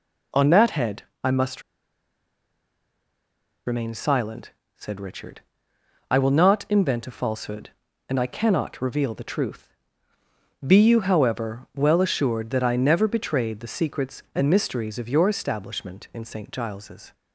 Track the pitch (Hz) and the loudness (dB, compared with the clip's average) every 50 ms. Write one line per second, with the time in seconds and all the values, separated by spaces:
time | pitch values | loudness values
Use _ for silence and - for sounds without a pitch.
0 | _ _ _ _ _ _ - 139 139 143 165 196 233 226 - 156 127 110 104 - | _ _ _ _ _ _ 0 2 4 6 6 6 6 4 2 -2 -2 -2 -4 -8
1 | - _ _ _ - 131 131 131 131 131 - - - _ _ _ _ _ _ _ | -12 _ _ _ -2 0 2 2 0 -2 -4 -14 -18 _ _ _ _ _ _ _
2 | _ _ _ _ _ _ _ _ _ _ _ _ _ _ _ _ _ _ _ _ | _ _ _ _ _ _ _ _ _ _ _ _ _ _ _ _ _ _ _ _
3 | _ _ _ _ _ _ _ _ _ _ _ _ _ 123 120 120 113 113 113 - | _ _ _ _ _ _ _ _ _ _ _ _ _ -4 -2 -2 -4 -4 -6 -4
4 | - 151 139 127 110 107 113 - 208 - _ _ _ _ _ _ - - 104 95 | 0 0 0 0 0 -4 -8 -12 -14 -18 _ _ _ _ _ _ -10 -10 -8 -8
5 | 98 92 - - - - - - _ _ _ _ _ _ _ _ _ _ _ _ | -8 -10 -10 -12 -14 -14 -16 -18 _ _ _ _ _ _ _ _ _ _ _ _
6 | _ _ 127 135 131 135 139 151 175 190 208 214 - - 208 208 185 143 120 117 | _ _ 2 4 4 4 4 6 6 6 4 2 0 0 0 2 2 2 0 -2
7 | - 131 - - 127 117 110 - - - 107 107 104 - _ _ _ _ _ _ | -4 -10 -8 -4 -2 -2 -2 -4 -6 -10 -10 -10 -10 -16 _ _ _ _ _ _
8 | _ - 139 131 123 127 - - 226 226 190 139 107 - - - 135 127 117 147 | _ -4 -2 -2 -2 -2 -4 -2 0 2 2 2 0 -4 -6 -4 -4 -2 0 0
9 | 143 120 107 - - - - - 135 104 - - _ _ _ _ _ _ _ _ | -2 -2 -4 -8 -10 -8 -4 -2 -2 -4 -4 -10 _ _ _ _ _ _ _ _
10 | _ _ _ _ _ _ _ _ _ _ _ _ - 131 185 208 214 226 233 226 | _ _ _ _ _ _ _ _ _ _ _ _ 2 6 6 6 8 6 4 4
11 | 185 190 196 165 135 120 107 - 113 110 110 120 131 _ _ 139 139 147 160 180 | 4 2 2 4 4 2 2 -2 -6 -6 -8 -10 -14 _ _ 0 2 4 4 4
12 | 185 180 - - 147 123 113 113 113 113 127 127 123 123 123 123 127 143 160 175 | 2 0 0 0 0 0 0 -2 -4 -2 -2 0 0 2 2 2 2 2 2 2
13 | 214 208 233 220 - - - 135 117 113 110 104 120 113 - - 165 147 - - | 2 0 0 -4 -4 -2 -2 -2 -2 -2 -6 -8 -10 -12 -4 -4 -4 -2 -2 -4
14 | 135 135 - - _ _ _ - 139 143 165 208 - - - 123 110 110 104 120 | -6 -6 -8 -20 _ _ _ 0 2 2 2 2 0 -2 -4 -4 -4 -4 -6 -8
15 | 113 110 127 151 175 208 202 - - 147 113 107 92 107 104 - - 95 87 104 | -6 0 2 2 2 2 0 -2 -4 -4 -6 -6 -6 -10 -12 -10 -10 -10 -12 -12
16 | - - - 120 113 - - 110 104 - - 131 120 110 101 101 101 - 90 92 | -16 -12 -12 -12 -12 -10 -10 -12 -10 -8 -8 -6 -6 -6 -6 -10 -12 -16 -18 -20
17 | - - _ _ _ _ | -20 -20 _ _ _ _